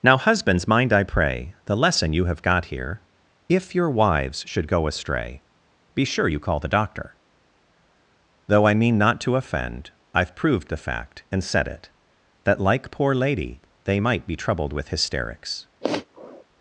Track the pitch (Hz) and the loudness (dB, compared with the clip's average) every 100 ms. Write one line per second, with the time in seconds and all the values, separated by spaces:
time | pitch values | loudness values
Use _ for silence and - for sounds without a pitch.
0 | 127 131 - 226 - 90 98 110 127 104 | 6 6 4 2 2 2 2 2 4 2
1 | 98 - 73 62 67 - - 104 170 - | 2 0 0 -2 -10 -14 -4 0 0 0
2 | 82 80 80 78 92 90 - 65 64 104 | 0 0 0 -2 0 0 -2 -10 -8 -10
3 | _ _ _ _ - 185 185 180 170 117 | _ _ _ _ -2 -2 0 -2 0 4
4 | 107 76 67 - - - 76 90 78 - | 4 4 -2 -8 -6 -4 0 0 0 -4
5 | - 65 58 65 _ _ _ _ _ - | -6 -6 -6 -14 _ _ _ _ _ -4
6 | 139 - 185 78 - 76 80 104 107 - | -2 0 0 0 -2 -4 0 0 0 -8
7 | - _ _ _ _ _ _ _ _ _ | -14 _ _ _ _ _ _ _ _ _
8 | _ _ _ _ - 104 104 107 117 110 | _ _ _ _ 2 4 6 4 4 4
9 | 107 120 - 127 - 69 62 60 - _ | 4 2 -2 -2 -2 -6 -6 -10 -16 _
10 | _ - 87 - 165 107 - 78 - 58 | _ -2 -2 -2 0 0 -2 -8 -6 -8
11 | 60 - _ 95 - 98 62 - - _ | -10 -20 _ -4 -2 -2 -2 -8 -18 _
12 | _ _ _ _ 98 101 95 127 - - | _ _ _ _ -2 2 2 0 -4 -2
13 | 139 131 131 120 62 62 _ _ - 101 | 0 2 0 -2 -4 -10 _ _ -2 0
14 | 113 104 - 80 - 87 73 73 - - | 0 -2 -4 -6 -2 -2 -2 -4 -6 -4
15 | - 69 57 58 - - - _ - - | -4 -4 -6 -10 -12 -12 -14 _ -6 -6
16 | - - - - _ _ | -8 -20 -20 -20 _ _